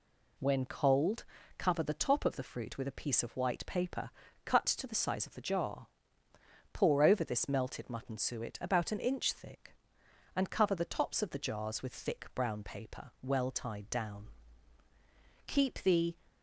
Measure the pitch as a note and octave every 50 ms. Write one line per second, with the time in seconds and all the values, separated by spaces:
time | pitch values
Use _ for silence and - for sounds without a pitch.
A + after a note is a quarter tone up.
0 | _ _ _ _ _ _ _ _ C3 C#3 C#3 C3+ B2+ - - - - C#3 C3+ C3+
1 | D3+ F#3 A3+ - - - - - - - - - - F#3 E3+ - D#3 - - _
2 | - - C#4 D4 - D#3+ - - B2 - - B2 A2+ A#2 - - C3 C3+ - -
3 | - D3 B2 - - A#2 - C3 B2+ B2+ - - - - - F3+ F3+ F3 - -
4 | - - - - - - _ - _ - - A#3+ - - - - - A#3+ A3 -
5 | - - A2 G#2 - - - - - - F#3+ F#3+ C#3+ G#2 G2 - A#2+ _ _ _
6 | _ _ _ _ _ _ - - _ - - - _ _ _ - G#3 E3 C#3+ C#3
7 | D3 E3+ G#3+ G3+ E3 - B2 - - - C#3 C3+ C3 B2+ - - - - A#2+ A2+
8 | - - A2 A2 - - B2 A2+ A2+ - - - E3+ E3+ F#3+ F3 F3 - G#3+ -
9 | - B3+ C4+ - - - - - - - - _ _ - - _ _ _ _ _
10 | _ - - - _ - - F#3+ F#3+ - - - G#3+ - G3 D#3+ E3+ - - -
11 | D4 - - - G#3+ E3+ - C3+ - - A2 G#2 G#2+ A2 A2 - - - - -
12 | - - - - - - - - B2+ A#2 G#2+ G#2+ G#2 - - G#2 A2 - - -
13 | - - _ _ - C3 C3+ C3 B2+ C3 - - - A#2+ G#2+ G#2 G#2 - - B2
14 | A2 G#2+ G#2 G2+ G#2+ - - - - - - - - - - - _ _ _ _
15 | _ _ _ - - - _ _ - - - C#4 C#4 B3+ - - - F#3+ F3+ E3+
16 | E3+ E3+ E3+ _ _ _ _ _